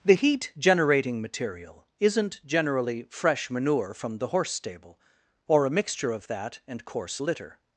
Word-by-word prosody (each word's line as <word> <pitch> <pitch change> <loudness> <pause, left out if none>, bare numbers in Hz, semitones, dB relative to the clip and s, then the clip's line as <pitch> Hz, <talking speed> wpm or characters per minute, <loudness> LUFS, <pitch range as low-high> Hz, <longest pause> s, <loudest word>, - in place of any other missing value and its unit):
The 195 0 +9
heat 280 +5 +2
generating 145 -8 +4
material 85 -6 -8
isn't 210 -1 +2
generally 135 -6 0
fresh 160 -7 0
manure 135 +4 0
from 110 -3 -7
the 125 - -3
horse 180 -2 0
stable, 85 -1 -8 0.5
or 150 -3 +5
a - - 0
mixture 205 - -1
of 110 -4 -8
that - - -7
and - - -11
coarse - - -6
litter. - - -5
140 Hz, 155 wpm, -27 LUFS, 120-185 Hz, 0.5 s, The